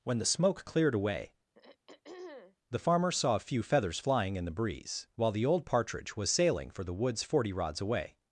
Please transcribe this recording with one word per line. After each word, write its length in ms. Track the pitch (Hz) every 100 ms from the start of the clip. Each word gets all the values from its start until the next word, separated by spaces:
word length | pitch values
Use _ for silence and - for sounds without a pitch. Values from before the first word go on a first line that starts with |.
When 140 | - 120
the 80 |
smoke 400 | 110 - 190 175
cleared 300 | - 165 160
away, 400 | 113 104 87 - _ _ - - - - - - 359 359 277 185 _ _
the 80 | -
farmer 320 | - 175 180
saw 240 | - 139 101
a 100 | -
few 160 | 131
feathers 380 | - 143 95 76
flying 340 | - 127 95
in 120 | 95 85
the 120 | 82
breeze, 480 | 113 85 - - -
while 160 | - 113
the 160 | 104 123
old 180 | 175
partridge 520 | - 120 113 - - -
was 120 | 98
sailing 440 | - 175 87 65
for 140 | -
the 80 | 90
woods 300 | 90 127 113
forty 300 | - 151 107
rods 300 | 92 80 78
away. 340 | 101 113 76 _ _